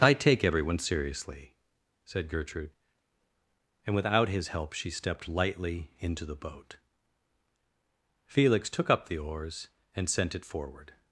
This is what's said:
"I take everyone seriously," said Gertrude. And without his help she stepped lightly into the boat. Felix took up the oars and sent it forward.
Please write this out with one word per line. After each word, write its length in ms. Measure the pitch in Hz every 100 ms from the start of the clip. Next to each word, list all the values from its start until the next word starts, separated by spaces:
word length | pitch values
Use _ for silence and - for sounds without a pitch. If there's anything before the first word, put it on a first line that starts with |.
"I 120 | 131
take 280 | 143 151 127
everyone 360 | 92 80 76 85
seriously," 760 | - 82 71 69 - 71 67 _ _ _ _ _
said 220 | - 95 78
Gertrude. 440 | 80 76 82 76 _ _ _ _ _ _ _ _ _ _ _
And 100 | -
without 340 | 101 104 107 110
his 180 | 95 82
help 260 | 85 76
she 180 | - 90
stepped 380 | - 92 82 -
lightly 640 | 85 95 87 87 85 78 _
into 240 | 87 82
the 120 | 76 73
boat. 420 | 80 78 _ - _ _ _ _ _ _ _ _ _ _ _ _ _ _ _
Felix 440 | - 135 107 -
took 200 | - -
up 200 | 127 -
the 80 | 80
oars 500 | 73 78 80 - - _ _
and 160 | - 90
sent 240 | - 90
it 120 | 87
forward. 500 | - 80 69 69 71 _ _